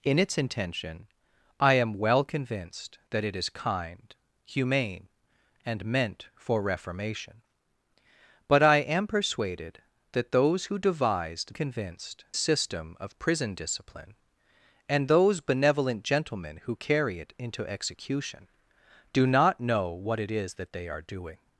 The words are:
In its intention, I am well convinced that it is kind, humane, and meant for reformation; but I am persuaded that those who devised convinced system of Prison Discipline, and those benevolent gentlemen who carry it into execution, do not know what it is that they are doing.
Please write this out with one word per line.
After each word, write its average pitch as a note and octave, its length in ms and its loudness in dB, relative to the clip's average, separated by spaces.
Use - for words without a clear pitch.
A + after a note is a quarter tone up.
In C#3 140 2
its F#3+ 200 0
intention, F2 680 -6
I C#3 160 8
am A2+ 240 2
well A#2 240 4
convinced A#2 760 -8
that G#2+ 120 -2
it G#2 120 -4
is F2+ 140 -4
kind, F2+ 680 -6
humane, B2+ 680 -2
and G#2+ 220 -6
meant A2+ 480 -2
for A2+ 280 -2
reformation; G2 800 -6
but C#3+ 160 6
I D3+ 140 8
am E3 280 0
persuaded G#2 760 -6
that B2 180 -2
those D3 340 4
who G3+ 140 -4
devised A2 760 0
convinced G#2+ 760 -8
system E2+ 600 -2
of - 220 -12
Prison D3+ 340 -2
Discipline, - 600 -10
and C#3 200 0
those F3+ 320 6
benevolent C3+ 640 2
gentlemen F#2+ 640 -4
who A#2 100 -4
carry C3+ 460 -2
it D2+ 180 -14
into A#2 300 -8
execution, G2 800 -6
do C3 120 6
not C3+ 360 4
know A2 320 0
what G2+ 260 -4
it G#2 140 -4
is G2+ 220 -4
that - 180 -10
they F2 160 -8
are D#2 140 -8
doing. F2 360 -12